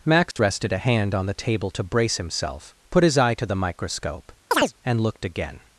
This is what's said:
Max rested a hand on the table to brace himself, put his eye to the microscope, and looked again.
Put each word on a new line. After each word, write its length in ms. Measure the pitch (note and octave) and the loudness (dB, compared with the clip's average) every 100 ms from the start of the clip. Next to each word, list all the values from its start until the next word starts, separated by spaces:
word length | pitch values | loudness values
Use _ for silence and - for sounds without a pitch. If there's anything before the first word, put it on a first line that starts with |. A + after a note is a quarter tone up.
Max 380 | D#3 E3 F3 - | 4 2 2 2
rested 320 | G#2 - G#2 | 0 2 -2
a 60 | F#2 | 0
hand 360 | B2+ A#2 G2+ | 2 2 2
on 120 | G2 | 0
the 80 | F#2+ | -2
table 380 | F#2+ - A2 F#2+ | -4 -2 -2 -2
to 120 | - | -6
brace 340 | F#2+ A#2 A#2 - | -2 0 0 -2
himself, 560 | E2+ - D2+ C2 - _ _ | -6 -4 -6 -8 -16 _ _
put 140 | F3+ | 4
his 140 | E3+ C3+ | 4 4
eye 160 | A#2+ | 2
to 120 | A#2 | 0
the 100 | G2+ | -2
microscope, 760 | G2 F#2 - F#2 - - - - - _ - C#4 - | -2 -2 -4 -8 -6 -8 -8 -14 -20 _ 2 2 -2
and 140 | B2+ A#2 | -2 0
looked 260 | A2 - | 0 -2
again. 360 | G2 E2+ D#2 A#1 _ | -8 -6 -8 -10 _